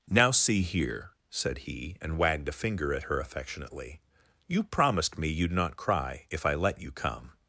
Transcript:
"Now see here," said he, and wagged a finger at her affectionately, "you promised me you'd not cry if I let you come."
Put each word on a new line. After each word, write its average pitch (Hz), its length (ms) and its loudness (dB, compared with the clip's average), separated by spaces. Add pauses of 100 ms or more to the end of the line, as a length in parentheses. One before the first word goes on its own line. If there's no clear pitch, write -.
"Now 120 240 8
see 110 300 4
here," 71 500 -2 (180)
said 65 300 -4
he, 71 400 -10
and 80 180 -4
wagged 80 300 2
a 73 40 -4
finger 85 420 -2
at 67 100 -4
her 71 160 -2
affectionately, 69 800 -10 (480)
"you 196 160 0
promised 110 540 2
me 78 100 0
you'd 85 240 0
not 87 240 0
cry 67 540 -2
if - 160 -4
I 73 80 4
let 82 260 0
you 69 100 -10
come." 64 440 -6 (140)